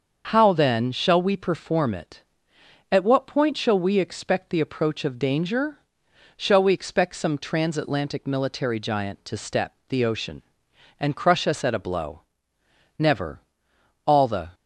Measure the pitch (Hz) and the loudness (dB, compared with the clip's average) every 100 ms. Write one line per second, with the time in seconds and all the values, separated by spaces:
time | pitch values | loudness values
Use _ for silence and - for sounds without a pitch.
0 | _ _ - 220 220 165 139 113 123 123 | _ _ 0 4 6 6 4 2 -2 -2
1 | - 175 180 196 190 165 - 160 135 92 | 2 2 2 -2 -4 -6 -2 0 0 -4
2 | 78 - _ _ _ _ _ _ _ 190 | -10 -20 _ _ _ _ _ _ _ 2
3 | 185 262 - 285 302 - - 196 180 202 | 4 2 2 0 0 0 0 2 2 0
4 | 175 - - 185 _ 170 147 - 156 151 | 0 -6 -2 -2 _ -2 -2 -2 -2 -2
5 | 147 123 135 143 175 240 294 285 _ _ | -6 -2 -2 -2 -2 -2 -4 -8 _ _
6 | _ _ _ _ - 196 196 180 - - | _ _ _ _ 2 4 4 0 0 -2
7 | 180 - 170 143 - 160 160 151 - 143 | -2 -2 -4 -4 -4 -2 -2 -2 -4 -4
8 | 143 139 139 135 135 - 131 113 107 104 | -4 -6 -4 -2 -4 -4 -4 -4 -2 -4
9 | 101 - - 110 - 120 98 _ _ 131 | -4 -8 -10 -10 -4 -4 -4 _ _ -2
10 | 117 110 - 71 _ _ _ _ _ _ | 0 -2 -8 -14 _ _ _ _ _ _
11 | 147 139 180 175 175 147 131 110 95 87 | -6 0 2 2 0 -2 -2 -2 -4 -6
12 | 76 78 _ _ _ _ _ _ _ - | -6 -12 _ _ _ _ _ _ _ -2
13 | 156 120 82 65 _ _ _ _ _ _ | 0 0 -4 -10 _ _ _ _ _ _
14 | - 147 131 101 82 _ | 2 4 4 -2 -8 _